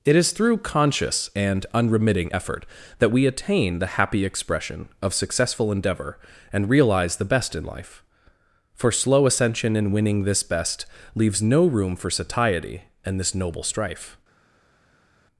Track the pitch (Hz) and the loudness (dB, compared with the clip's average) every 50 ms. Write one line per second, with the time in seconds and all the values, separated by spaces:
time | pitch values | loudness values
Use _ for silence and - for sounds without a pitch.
0 | _ 151 151 175 170 - - - 214 233 233 220 - - - 156 147 147 135 - | _ 4 4 4 4 2 0 0 2 2 2 0 -2 -2 2 2 2 4 2 0
1 | - 64 - - - - _ 98 101 98 98 95 - - - 117 120 113 113 107 | -2 -2 -2 -4 -6 -4 _ 0 0 0 0 -2 -4 -2 0 0 2 2 2 4
2 | 107 110 101 92 82 - - 90 - - - - - - - - - - - _ | 4 4 2 2 0 -2 -4 -6 -4 -6 -8 -8 -10 -18 -20 -20 -20 -20 0 _
3 | - 104 113 127 135 131 131 - - - 202 190 117 90 85 85 92 87 - - | 2 4 4 4 2 2 0 -2 -4 0 0 2 2 0 0 -2 -4 -4 0 -2
4 | 98 - - 101 95 95 - - - - 85 78 - - - 80 - - _ _ | 0 0 0 -2 -2 -2 -4 -6 -6 -4 -6 -6 -4 -8 -12 -12 -14 -16 _ _
5 | - 95 - - 101 - - - 123 - - - 117 107 101 98 92 98 90 - | -4 -4 -2 -2 -4 -4 0 -2 -2 -2 0 -2 -2 0 0 0 -2 -2 -4 -4
6 | 71 73 - - - - - - - - - 101 101 101 127 147 139 110 98 92 | -8 -12 -12 -14 -20 -20 -20 -20 -16 -6 -4 -2 0 4 4 6 6 6 4 2
7 | 87 87 - - 101 95 131 127 - - - 78 - - - - - - - - | 0 -2 -2 -4 -2 0 0 0 0 -4 -8 -8 -8 -8 -12 -12 -16 -18 -20 -20
8 | _ _ _ _ _ _ _ _ _ _ _ _ _ _ _ - - 120 - - | _ _ _ _ _ _ _ _ _ _ _ _ _ _ _ 0 0 0 0 2
9 | - 127 135 139 143 127 - - 127 117 117 - - 113 110 107 104 101 98 107 | 2 4 4 4 4 4 4 2 0 0 0 0 -2 0 0 2 0 2 2 2
10 | 107 107 104 104 98 101 98 - - - 87 82 82 - - - - - - - | 2 2 2 0 0 0 0 -2 -2 -2 -4 -2 -2 -4 -6 -8 -12 -16 -16 -20
11 | - - - 110 110 107 98 98 110 110 127 156 180 180 127 107 95 92 90 87 | -20 -10 -2 0 0 2 2 2 2 2 4 4 4 4 2 0 0 -2 -4 -4
12 | - 90 - - 85 - - 123 120 113 92 85 71 53 57 90 - _ _ _ | -4 -6 -4 -6 -6 -6 -4 -2 0 0 0 -2 -4 -8 -12 -14 -16 _ _ _
13 | _ 95 95 95 90 - - 95 92 87 80 78 78 - - 110 107 90 78 - | _ -6 -4 -4 -4 -4 -4 -4 -4 -4 -6 -6 -8 -6 -6 -4 -6 -6 -8 -12
14 | - - - _ _ _ _ _ _ _ _ _ _ _ _ _ _ _ _ _ | -16 -20 -20 _ _ _ _ _ _ _ _ _ _ _ _ _ _ _ _ _
15 | _ _ _ _ _ _ _ | _ _ _ _ _ _ _